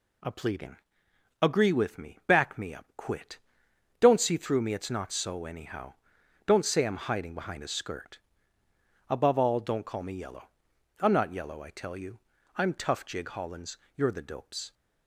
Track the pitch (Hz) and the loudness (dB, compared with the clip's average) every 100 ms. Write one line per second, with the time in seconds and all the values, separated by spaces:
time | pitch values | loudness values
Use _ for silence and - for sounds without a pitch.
0 | _ _ 127 - 120 92 67 - _ _ | _ _ -10 -2 -4 -2 -10 -16 _ _
1 | _ _ _ _ 160 175 214 143 101 - | _ _ _ _ 2 6 6 6 2 -2
2 | 76 - - 170 - - 95 71 _ - | -14 -12 4 4 4 -4 -8 -10 _ -12
3 | - 78 - - _ _ _ _ _ _ | -6 -6 -6 -20 _ _ _ _ _ _
4 | 240 226 - 165 - 135 113 104 - 117 | 8 8 4 0 2 0 2 -4 -4 -6
5 | 95 - - 90 82 82 78 76 65 - | -4 -6 -6 -6 -8 -10 -12 -12 -12 -18
6 | _ _ _ _ - 208 - 170 120 95 | _ _ _ _ 4 4 6 2 2 -2
7 | - 107 87 82 - 80 73 - - 76 | -2 -2 -2 -10 -10 -10 -8 -8 -8 -10
8 | - - _ _ _ _ _ _ _ _ | -12 -20 _ _ _ _ _ _ _ _
9 | _ 131 143 135 127 120 110 113 101 101 | _ 2 4 4 2 2 -2 -4 -4 -8
10 | 92 95 73 64 - _ _ _ _ _ | -6 -8 -10 -14 -20 _ _ _ _ _
11 | 208 185 92 92 76 78 73 - 95 92 | 4 4 2 -4 -8 -10 -12 -10 -10 -8
12 | 95 117 _ _ _ - 185 - - 123 | -10 -12 _ _ _ -2 -2 0 0 -2
13 | - 90 85 - 85 87 85 - _ - | -2 -8 -8 -8 -8 -10 -12 -16 _ -2
14 | 139 90 71 67 _ - - _ _ _ | -2 -2 -10 -12 _ -12 -12 _ _ _